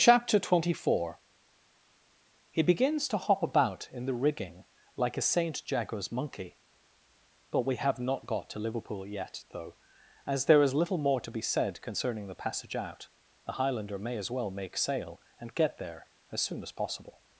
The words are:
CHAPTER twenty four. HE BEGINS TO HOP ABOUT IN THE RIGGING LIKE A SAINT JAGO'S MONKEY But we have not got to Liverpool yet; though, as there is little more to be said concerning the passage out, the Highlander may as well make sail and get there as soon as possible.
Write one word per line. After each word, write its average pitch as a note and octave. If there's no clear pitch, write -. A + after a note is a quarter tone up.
CHAPTER A#3+
twenty E3+
four. E2+
HE E3
BEGINS B3+
TO -
HOP -
ABOUT C3
IN B2
THE B2+
RIGGING G#2+
LIKE B2
A C#3
SAINT E3+
JAGO'S A2+
MONKEY A#2
But B2
we C3
have C3
not B2+
got G#2
to G#2+
Liverpool G#2+
yet; G2+
though, E2+
as C#3
there D3+
is C3+
little E3+
more C#3
to A#2+
be A2+
said G#2+
concerning A2
the F#2
passage -
out, G#2+
the A2+
Highlander A2
may A2+
as G2
well A#2
make G2
sail F2+
and A#2
get -
there E2+
as A2
soon C#3
as -
possible. -